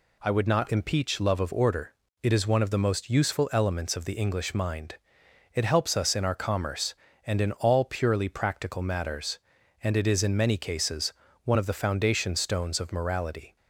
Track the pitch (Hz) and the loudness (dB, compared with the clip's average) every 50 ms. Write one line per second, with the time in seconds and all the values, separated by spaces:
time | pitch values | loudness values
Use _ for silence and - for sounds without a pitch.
0 | _ _ _ _ - 104 101 107 104 110 107 107 123 - 113 107 - - - 151 | _ _ _ _ -2 0 2 2 4 4 2 2 2 2 0 -2 0 2 0 0
1 | 135 - - - 101 98 95 90 95 85 - 117 123 120 90 80 76 - _ _ | 0 -2 -4 0 2 2 2 2 0 -2 0 2 2 2 2 -2 -6 -8 _ _
2 | _ _ _ _ - 120 113 110 95 107 110 110 110 98 107 101 101 101 95 - | _ _ _ _ 0 2 2 2 4 2 2 2 2 2 2 2 2 2 0 -2
3 | - - 117 143 151 - - - 147 - - 113 107 101 90 85 85 82 - - | -4 0 2 2 2 2 0 0 0 2 2 2 2 2 0 -2 -4 -4 -6 -6
4 | 82 - 101 - 107 101 92 90 85 - - 104 92 87 80 80 78 78 - - | -4 -6 -4 -2 -2 0 0 -2 -4 -2 -2 -2 -2 -2 -4 -8 -10 -12 -18 -20
5 | _ _ _ _ _ _ _ _ _ _ _ 127 113 107 147 170 160 - - 104 | _ _ _ _ _ _ _ _ _ _ _ -2 0 2 2 2 2 2 -2 0
6 | 87 - - 104 95 92 92 - - - 104 95 87 73 71 - - - - _ | 0 0 0 0 0 -2 -2 -2 -2 -2 0 0 -2 -4 -4 -6 -6 -8 -8 _
7 | _ _ _ _ _ - 107 104 104 101 - - - 117 123 131 131 - - - | _ _ _ _ _ -2 0 0 0 0 0 0 2 4 4 4 2 -2 -2 0
8 | 131 120 110 104 98 95 _ - - 101 95 _ - 90 - 92 90 92 90 90 | 2 2 2 2 0 -2 _ -2 -2 -2 -2 _ -10 -8 -6 -4 -4 -2 -2 -2
9 | 85 78 76 73 - - - - _ _ _ _ _ _ _ _ - 110 104 110 | -4 -4 -6 -6 -8 -10 -10 -10 _ _ _ _ _ _ _ _ -2 0 2 2
10 | 101 110 104 95 107 104 98 104 110 117 110 90 - - 87 80 - - 82 78 | 4 2 2 2 2 2 2 2 2 2 2 0 -2 -6 -4 -2 -2 -4 -4 -4
11 | - - - _ _ _ _ _ _ 120 117 113 98 101 98 - - 104 98 98 | -6 -6 -8 _ _ _ _ _ _ 0 2 2 2 0 -2 0 0 0 2 2
12 | 110 110 110 - - 95 87 - - - 101 90 87 85 85 - 90 82 92 87 | 2 2 2 0 -2 -2 -2 -4 -2 -2 -2 -2 -2 -4 -4 -4 -6 -4 -4 -4
13 | 85 87 90 92 87 80 78 80 - - _ _ _ | -2 -2 -2 -2 -4 -6 -8 -10 -16 -18 _ _ _